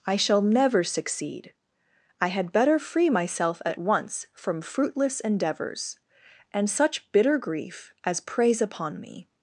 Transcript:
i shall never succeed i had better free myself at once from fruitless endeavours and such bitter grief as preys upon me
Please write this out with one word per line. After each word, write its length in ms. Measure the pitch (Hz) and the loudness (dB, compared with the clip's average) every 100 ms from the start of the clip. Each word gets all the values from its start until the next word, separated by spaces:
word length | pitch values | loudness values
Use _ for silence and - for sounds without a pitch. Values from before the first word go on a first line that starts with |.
i 100 | - | 0
shall 260 | 202 - 208 | 0 4 4
never 420 | 208 226 269 214 | 4 4 4 2
succeed 680 | 170 - - - 147 - - _ _ _ _ _ _ _ | 0 -4 -6 -6 -6 -8 -16 _ _ _ _ _ _ _
i 80 | 180 | -2
had 240 | 196 180 | -2 0
better 260 | 208 269 311 | 2 4 2
free 320 | - 330 339 | 0 0 2
myself 520 | 208 175 - 170 170 | 2 0 -2 -2 -2
at 140 | 170 - | -6 -4
once 500 | 175 190 - - - | 0 0 -2 -12 -14
from 280 | - - 165 | -8 -6 -6
fruitless 600 | 160 - 285 269 277 - | -4 -2 -2 0 -4 -2
endeavours 800 | 226 202 165 151 - - - - _ _ - - _ | -2 0 0 -2 -8 -8 -12 -14 _ _ -20 -20 _
and 160 | 202 208 | -2 -2
such 420 | - 302 - _ | 2 0 0 _
bitter 240 | 202 247 294 | 4 4 2
grief 560 | - 156 185 - - _ | -2 -6 -8 -14 -20 _
as 160 | 180 175 | -4 -4
preys 400 | - - 240 226 | -4 2 2 4
upon 380 | 214 - 156 180 | 0 -2 -6 -8
me 300 | - - - _ | -12 -16 -20 _